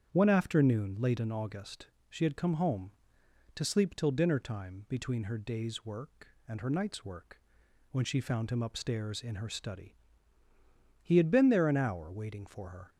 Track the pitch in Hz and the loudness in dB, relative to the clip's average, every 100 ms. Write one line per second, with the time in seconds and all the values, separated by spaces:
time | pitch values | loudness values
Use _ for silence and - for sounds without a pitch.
0 | _ 170 208 196 - 160 139 110 101 98 | _ 4 6 6 4 6 6 4 0 -2
1 | 127 120 113 110 107 101 98 - - _ | 0 0 -2 -4 -6 -8 -14 -18 -20 _
2 | _ - 160 139 175 156 175 104 92 _ | _ -2 -2 0 -2 2 0 -2 -6 _
3 | _ _ _ _ - - 156 208 196 - | _ _ _ _ -20 -6 0 2 0 0
4 | 151 135 175 139 - 107 92 95 104 127 | 0 2 2 2 -2 -8 -8 -12 -8 -6
5 | - 120 101 117 104 113 113 110 110 104 | -2 -4 -4 -6 -6 -4 -4 -6 -10 -10
6 | 143 _ - _ - 110 123 156 202 - | -12 _ -20 _ -12 -6 -2 -2 -2 -8
7 | 98 85 _ - _ _ _ _ _ 131 | -12 -14 _ -20 _ _ _ _ _ -2
8 | 123 135 - 117 113 123 117 - - 113 | 0 -2 -2 -4 -2 -2 -4 -6 -4 -4
9 | 107 104 120 101 110 - - 92 90 _ | -4 -8 -8 -8 -8 -8 -10 -12 -14 _
10 | _ _ _ _ _ _ _ _ _ _ | _ _ _ _ _ _ _ _ _ _
11 | - 170 160 240 269 214 160 139 127 90 | 4 4 6 6 6 6 4 4 0 -2
12 | 80 98 107 104 98 - 90 92 95 | -8 -8 -8 -10 -12 -12 -12 -14 -16